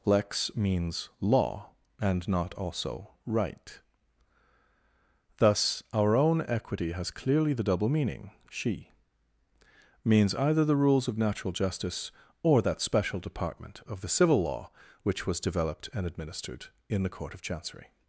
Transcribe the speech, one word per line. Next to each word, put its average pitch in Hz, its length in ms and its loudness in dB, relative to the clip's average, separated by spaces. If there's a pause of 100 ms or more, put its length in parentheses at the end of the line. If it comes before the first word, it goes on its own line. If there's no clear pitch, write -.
Lex - 500 0
means 90 540 -2 (100)
law 101 520 0 (280)
and 92 280 0
not 90 280 -2
also 82 560 -8 (140)
right. - 560 -4 (1600)
Thus - 460 4 (100)
our 107 220 4
own 160 260 4
equity 95 500 -2
has 87 200 -4
clearly 151 420 0
the 117 100 -2
double 101 260 2
meaning; 127 420 -2 (180)
she - 420 -4 (1120)
means 107 320 6
either 156 320 2
the 151 120 4
rules 139 320 4
of 107 80 -4
natural 104 360 -2
justice, - 580 -4 (320)
or 147 180 6
that 92 200 -2
special - 380 0
department - 680 -8
of 95 140 -8
the 98 80 -8
civil 160 320 4
law 67 300 -4 (320)
which - 240 -2
was 92 140 -2
developed 82 520 -2
and 95 140 -4
administered 78 600 -10 (220)
in 98 140 0
the 92 60 0
Court 80 260 -8
of - 80 -16
Chancery. - 460 -10 (220)